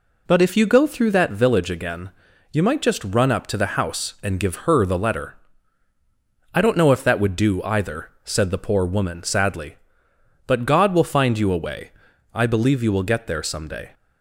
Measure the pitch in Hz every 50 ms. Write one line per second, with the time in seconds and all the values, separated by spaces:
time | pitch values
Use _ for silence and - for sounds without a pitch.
0 | _ _ _ _ _ - 175 175 180 180 - 214 220 202 247 254 302 294 - -
1 | 233 220 196 185 175 - 104 98 120 127 120 95 87 98 90 82 90 85 85 87
2 | 90 95 _ _ _ _ _ _ _ _ - 147 175 226 302 302 - 254 - -
3 | - 98 95 117 127 135 117 95 - - - 101 101 98 - - 107 80 - -
4 | - - - _ - 104 95 90 101 95 82 - - 165 165 135 101 90 92 90
5 | 101 113 101 73 71 - - _ _ _ _ _ _ _ _ _ _ _ _ _
6 | _ _ _ _ _ _ _ _ _ _ - 175 196 226 175 175 165 143 131 -
7 | - 123 120 92 101 98 90 85 104 107 95 90 - 95 107 107 95 - 76 80
8 | - - _ _ _ - - - 104 87 95 92 - - 104 98 92 87 90 104
9 | 98 90 85 85 - - - 104 98 101 82 85 76 73 - _ _ _ _ _
10 | _ _ _ _ _ _ _ _ _ - 131 123 120 117 139 165 196 208 180 170
11 | 156 - - 143 135 123 113 107 107 95 90 85 78 76 65 - - - _ _
12 | _ _ _ _ _ _ _ 107 117 120 117 110 113 131 143 123 117 110 98 98
13 | 92 98 113 113 - - 85 76 78 - - 78 78 73 - 60 - - _ _
14 | _ _ _ _